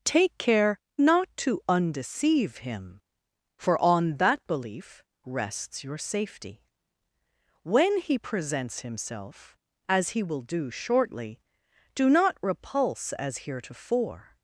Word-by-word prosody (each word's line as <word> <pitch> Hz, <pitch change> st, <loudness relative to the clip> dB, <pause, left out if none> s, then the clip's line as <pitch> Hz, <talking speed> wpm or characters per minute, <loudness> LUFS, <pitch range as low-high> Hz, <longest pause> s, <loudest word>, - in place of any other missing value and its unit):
Take 345 Hz, +4 st, +4 dB
care 210 Hz, -3 st, +4 dB, 0.2 s
not 330 Hz, +6 st, +6 dB
to 260 Hz, -, -1 dB
undeceive 180 Hz, -, +1 dB
him, 100 Hz, -6 st, -10 dB, 0.6 s
for 175 Hz, -3 st, +1 dB
on 170 Hz, -3 st, +4 dB
that 205 Hz, -, +3 dB
belief 130 Hz, -, -7 dB, 0.2 s
rests 125 Hz, -4 st, -6 dB
your 140 Hz, +3 st, -8 dB
safety. 165 Hz, -, -6 dB, 1.0 s
When 320 Hz, -, +4 dB
he 315 Hz, -6 st, 0 dB
presents 155 Hz, -, -4 dB
himself, 115 Hz, -3 st, -10 dB, 0.3 s
as 190 Hz, -2 st, +3 dB
he 225 Hz, -1 st, -2 dB
will 155 Hz, -7 st, -5 dB
do 140 Hz, +1 st, -5 dB
shortly, 120 Hz, -, -1 dB, 0.6 s
do 265 Hz, -1 st, +4 dB
not 350 Hz, +6 st, +6 dB
repulse 250 Hz, +8 st, -2 dB
as 135 Hz, -3 st, -5 dB
heretofore. 140 Hz, -, -5 dB
175 Hz, 110 wpm, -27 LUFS, -, 1.0 s, not